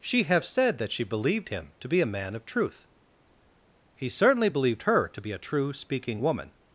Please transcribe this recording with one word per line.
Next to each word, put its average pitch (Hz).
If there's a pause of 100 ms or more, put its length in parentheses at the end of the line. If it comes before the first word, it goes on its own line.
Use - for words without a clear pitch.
She 247
have 165
said 240
that 107
she -
believed 117
him 87
to -
be 175
a 151
man 98
of 113
truth. - (1080)
He 131
certainly 233
believed 131
her 202
to -
be 104
a 92
true 139
speaking 120
woman. 107 (220)